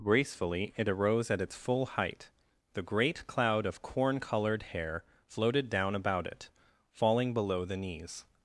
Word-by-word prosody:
Gracefully 105 -5 +2
it 110 -2 +1
arose 105 +4 +2
at 95 - +1
its 95 - -4
full 125 +1 0
height. - - -3 0.4
The - - -4
great 120 - +1
cloud 110 -5 +2
of 95 - -5
corn 135 +1 +1
colored 110 -3 0
hair 80 0 -4 0.2
floated 120 +3 +1
down 95 0 +1
about 95 -3 0
it, - - -11 0.4
falling 120 +3 +3
below 100 -6 0
the 95 +1 -5
knees. 85 -3 -8
105 Hz, 155 wpm, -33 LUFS, 95-120 Hz, 0.4 s, falling